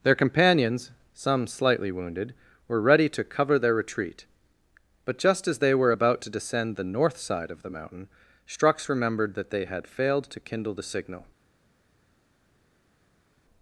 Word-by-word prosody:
Their 135 0 +6
companions, 130 -5 +4 0.2
some 135 -3 -1
slightly 120 -7 +1
wounded, 90 +5 -8 0.3
were 115 -2 -1
ready 150 +5 +6
to 150 - -4
cover 140 0 +1
their 120 -2 +3
retreat, 110 - -5 0.8
but 130 - -4
just 190 0 +2
as 170 - -1
they 140 -2 +4
were 130 -2 +4
about 120 +1 +2
to 110 - -10
descend 110 0 -4
the 95 - -5
north 130 - 0
side - - -5
of - - -14
the - - -11
mountain, 90 +2 -14 0.4
Strux 155 0 +2
remembered 115 -6 -1
that 100 0 -8
they 100 -2 -3
had 90 -1 -9
failed 135 +1 -1
to 140 - -15
kindle 110 -2 -7
the - - -9
signal. - - -9
120 Hz, 155 wpm, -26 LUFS, 110-140 Hz, 0.8 s, Their